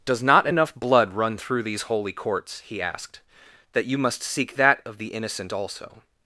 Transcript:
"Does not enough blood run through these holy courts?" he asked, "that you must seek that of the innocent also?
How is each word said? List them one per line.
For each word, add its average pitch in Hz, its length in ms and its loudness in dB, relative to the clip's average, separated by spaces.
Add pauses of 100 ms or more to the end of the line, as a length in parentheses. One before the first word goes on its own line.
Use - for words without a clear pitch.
"Does 123 180 0
not 143 240 6
enough 160 280 2
blood 123 380 4
run 110 240 -2
through 120 260 -4
these 107 200 -6
holy 104 300 -4
courts?" - 480 -6
he 101 200 -10
asked, - 380 -8 (540)
"that 113 120 0
you 131 120 -2
must 131 260 -2
seek - 320 -4
that 135 300 4
of 110 120 -14
the 107 160 -10
innocent 104 400 -8
also? 101 480 -10 (240)